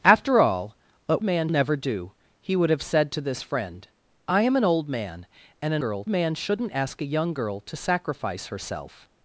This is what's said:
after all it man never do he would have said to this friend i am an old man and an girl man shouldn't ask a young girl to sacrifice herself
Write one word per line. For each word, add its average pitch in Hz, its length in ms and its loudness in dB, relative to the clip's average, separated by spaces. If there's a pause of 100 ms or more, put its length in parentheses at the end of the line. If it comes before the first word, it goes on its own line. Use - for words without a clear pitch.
after 220 360 6
all 104 360 2 (320)
it 160 160 2
man 170 260 0
never 151 300 2
do 107 360 -4 (280)
he 190 160 -2
would 170 140 2
have 151 120 2
said 151 300 0
to 151 100 -6
this 135 200 -4
friend 92 460 -6 (400)
i 190 140 2
am 262 140 2
an 254 80 2
old 165 240 2
man 98 380 -6 (360)
and 156 120 -2
an 151 100 0
girl 107 300 -2
man 175 260 0
shouldn't 208 380 -4
ask 135 300 -4
a 147 40 -2
young 156 280 -2
girl 104 260 -4
to - 160 -12
sacrifice 143 680 -4
herself - 640 -10 (160)